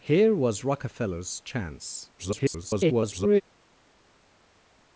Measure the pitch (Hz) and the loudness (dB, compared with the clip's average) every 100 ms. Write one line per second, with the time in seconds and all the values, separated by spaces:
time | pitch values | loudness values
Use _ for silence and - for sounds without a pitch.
0 | - 160 220 202 123 101 131 139 123 - | 2 4 4 4 2 0 -2 -2 -4 -4
1 | 104 85 90 - - 123 85 67 - - | -4 -4 -8 -12 -8 -6 -6 -10 -12 -14
2 | - _ 92 - 135 85 90 104 180 120 | -16 _ -8 -2 -2 -2 -4 2 2 2
3 | 110 92 208 104 _ _ _ _ _ _ | 0 0 2 2 _ _ _ _ _ _
4 | _ _ _ _ _ _ _ _ _ | _ _ _ _ _ _ _ _ _